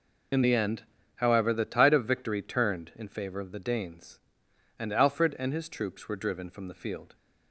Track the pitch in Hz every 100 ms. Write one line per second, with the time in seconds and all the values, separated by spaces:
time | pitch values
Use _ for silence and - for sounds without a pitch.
0 | _ _ _ 135 123 120 107 113 - _
1 | _ - 120 117 110 113 107 117 139 147
2 | 113 127 - 104 - 127 113 90 82 -
3 | 107 - 98 95 95 101 98 120 90 85
4 | - - _ _ _ _ _ _ 110 104
5 | 139 - 165 - 131 156 160 - 101 -
6 | - 104 107 87 90 - 92 90 113 85
7 | 85 - _ _ _